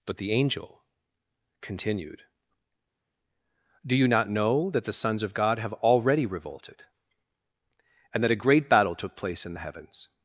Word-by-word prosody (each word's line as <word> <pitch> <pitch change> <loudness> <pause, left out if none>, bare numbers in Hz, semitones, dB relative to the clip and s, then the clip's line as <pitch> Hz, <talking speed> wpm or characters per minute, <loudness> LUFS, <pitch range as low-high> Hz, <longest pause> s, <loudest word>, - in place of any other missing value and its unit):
But - - -7
the 100 +2 -5
Angel 130 +4 -1 0.8
continued: 100 -8 -6 1.6
"Do 130 -1 +1
you 130 -1 +5
not 110 -3 +3
know 110 - +1
that - - -1
the 105 - -5
sons 110 0 -1
of 105 -3 -4
God 110 +2 +1
have 115 -1 -6
already 125 +5 +3
revolted 90 -6 -12 1.3
and 115 - -1
that 115 - +4
a 110 0 -2
great 140 +2 +5
battle 100 -9 +5
took - - -9
place 85 - -6
in 85 - -10
the 85 -1 -11
heavens?" - - -10
110 Hz, 150 wpm, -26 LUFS, 105-125 Hz, 1.6 s, you